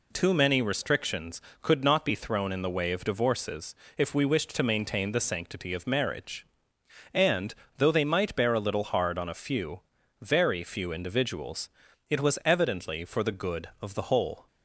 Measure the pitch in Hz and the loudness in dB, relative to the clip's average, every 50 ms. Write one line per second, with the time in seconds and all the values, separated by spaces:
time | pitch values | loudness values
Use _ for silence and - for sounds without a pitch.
0 | _ _ _ - - 185 190 156 139 139 139 131 120 104 95 - - - 147 139 | _ _ _ 0 2 4 6 6 4 4 4 2 2 0 -2 -4 0 0 0 0
1 | - - - 87 80 85 82 - - - - _ - - 160 139 131 143 147 156 | 2 -4 -6 -6 -6 -10 -12 -14 -18 -20 -20 _ 2 2 2 4 6 4 4 4
2 | - - 110 - - - 113 101 98 95 95 92 92 92 90 92 87 87 90 90 | 2 -2 -4 -4 -2 -2 0 0 0 0 -2 -2 -2 -2 -2 0 0 0 -2 -2
3 | - 110 101 101 117 131 123 - - - 82 78 - - - _ - - - - | -2 -4 0 2 2 2 2 0 -4 -8 -8 -10 -10 -14 -16 _ -20 -14 -2 -2
4 | 143 - - 143 143 139 151 156 - - - - 139 117 110 107 107 - - 104 | -2 0 2 0 2 4 2 0 0 -2 -2 0 2 2 2 0 0 -2 -2 -2
5 | 98 101 107 120 - - - 85 85 - - 104 - 90 90 90 - 127 131 143 | -2 0 -2 -2 -2 -2 -4 -6 -6 -10 -12 -10 -6 -6 -6 -4 -2 -2 0 0
6 | 135 92 58 - - - - - - _ _ _ _ _ _ _ _ _ - - | 0 -2 -4 -8 -10 -12 -14 -14 -14 _ _ _ _ _ _ _ _ _ -20 -20
7 | - - - 165 190 180 117 92 95 110 - - - _ _ - 131 156 156 160 | -20 -6 0 2 2 2 2 0 -2 -6 -8 -12 -20 _ _ 4 4 4 6 4
8 | 143 147 160 180 208 202 - - 123 120 117 110 104 104 101 104 104 - - 95 | 2 2 2 0 0 0 0 0 2 2 2 2 2 2 0 0 -2 0 0 2
9 | 90 87 87 87 87 85 82 - - - 143 113 90 76 78 - _ _ _ _ | 2 2 0 -2 -4 -6 -6 -10 -6 -4 -4 -4 -4 -4 -8 -12 _ _ _ _
10 | _ _ _ _ 113 - 143 170 180 147 98 87 85 - - 107 90 87 80 85 | _ _ _ _ -2 0 2 4 4 2 0 -2 -6 -6 -6 -4 -4 -2 -4 -4
11 | 90 90 92 123 131 - - 78 65 60 82 - - - _ _ - - _ _ | -6 -2 0 0 0 0 -4 -6 -8 -8 -8 -10 -12 -14 _ _ -20 -20 _ _
12 | _ _ 151 135 143 143 135 - - 156 170 175 175 135 101 90 - - 80 80 | _ _ -4 0 2 0 0 2 2 2 4 4 4 0 0 -4 -4 -6 -6 -6
13 | 82 - - 110 107 110 101 92 - 92 85 82 80 - - _ - 101 - - | -8 -4 -2 0 0 0 -2 -2 -4 -4 -4 -4 -6 -10 -12 _ -10 -6 -6 -6
14 | - - 135 120 95 78 - - - _ _ _ | 0 2 2 2 2 0 -6 -10 -14 _ _ _